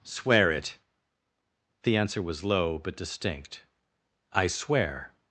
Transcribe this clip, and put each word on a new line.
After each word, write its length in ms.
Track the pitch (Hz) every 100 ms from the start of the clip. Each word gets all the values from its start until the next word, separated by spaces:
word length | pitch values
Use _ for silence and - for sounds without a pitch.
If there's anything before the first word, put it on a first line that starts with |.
"Swear 480 | - - 131 113 92
it!" 260 | 76 - - _ _ _ _ _ _ _ _ _ _
The 140 | - 107
answer 240 | 104 104
was 220 | 85 76
low, 360 | 101 98 85 80
but 180 | 92 -
distinct 640 | 92 - 104 71 69 - _ _ _ _ _ _ _
"I 160 | 98 92
swear." 680 | - - 143 82 65 - _ _